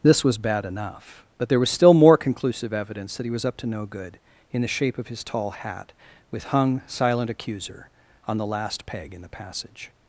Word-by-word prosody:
This 155 +1 +7
was 130 -5 +2
bad 105 -2 -2
enough, 95 +1 -11
but 125 - -4
there 130 -3 +4
was 125 - +3
still 175 0 +9
more 160 -1 +10
conclusive 125 -4 -4
evidence 105 -3 -7
that 125 - -7
he - - -5
was 120 +1 -4
up 125 - -3
to 125 - -8
no 110 -2 -6
good, 95 -4 -13 0.3
in 120 - -2
the 120 - -1
shape 130 -1 -2
of 125 -3 -8
his 115 -2 -9
tall 105 -3 -5
hat, 90 - -12 0.4
with - - -9
hung, 135 -1 +1
silent 120 -2 -1
accuser, 105 -5 -10 0.4
on 110 +1 -3
the 105 - -3
last 105 0 -6
peg - - -12
in 90 - -16
the 85 - -18
passage. - - -11
115 Hz, 215 wpm, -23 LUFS, 105-125 Hz, 0.4 s, more